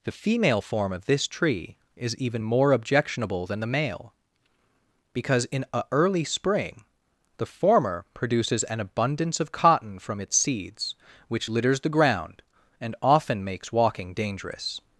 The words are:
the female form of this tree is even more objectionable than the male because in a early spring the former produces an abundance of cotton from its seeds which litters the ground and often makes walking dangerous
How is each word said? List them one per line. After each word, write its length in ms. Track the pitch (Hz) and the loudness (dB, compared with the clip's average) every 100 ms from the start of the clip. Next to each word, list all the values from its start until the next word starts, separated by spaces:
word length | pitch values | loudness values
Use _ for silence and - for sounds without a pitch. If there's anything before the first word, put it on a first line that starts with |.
the 80 | - | -8
female 500 | - 208 233 190 107 | -4 -2 2 2 2
form 300 | - 110 98 | -2 -2 -2
of 140 | 90 | -4
this 220 | - 139 - | 0 0 0
tree 480 | - 165 98 80 - _ | 0 0 0 -6 -18 _
is 200 | - 120 117 | -8 -6 -4
even 260 | 123 113 | -4 -4
more 300 | 110 120 139 | 0 4 6
objectionable 720 | 127 - 139 - - 107 95 90 | 4 4 2 2 -6 -4 -4 -4
than 140 | 104 | -4
the 60 | 113 | -2
male 480 | 135 147 90 - _ _ _ _ _ _ _ _ _ _ | -2 -2 -6 -14 _ _ _ _ _ _ _ _ _ _
because 320 | 123 - 127 131 | -8 0 0 0
in 200 | 135 131 | -6 -4
a 100 | 120 - | -6 -2
early 340 | 135 185 185 | 2 2 0
spring 600 | 143 - 185 202 - - _ _ _ _ _ - | -4 -4 0 -2 -4 -10 _ _ _ _ _ -8
the 80 | 113 | -8
former 600 | - 180 226 113 87 - | 0 4 4 4 -4 -10
produces 500 | - 120 117 110 113 | -6 0 0 2 -2
an 160 | - 113 | -2 -6
abundance 600 | 98 - 120 147 165 156 | -4 0 0 0 -2 -2
of 120 | 156 | -4
cotton 480 | - 170 156 110 95 | 4 4 4 0 -14
from 200 | - 101 | -8 -8
its 160 | 98 - | -2 -2
seeds 600 | - 117 87 104 - - - - _ | 0 -4 -8 -10 -12 -12 -20 -20 _
which 220 | 113 - | -6 -2
litters 320 | 113 123 135 | 0 2 0
the 100 | 160 | 0
ground 520 | 151 147 101 78 - _ _ _ _ | 4 4 2 -6 -16 _ _ _ _
and 160 | 113 101 | -10 -2
often 420 | 127 151 - 113 | 4 4 4 -4
makes 280 | 98 92 - | -2 -6 -2
walking 420 | 117 117 - 90 | 2 2 0 -8
dangerous 680 | 92 104 98 90 - - - _ | -6 -4 -6 -10 -10 -10 -12 _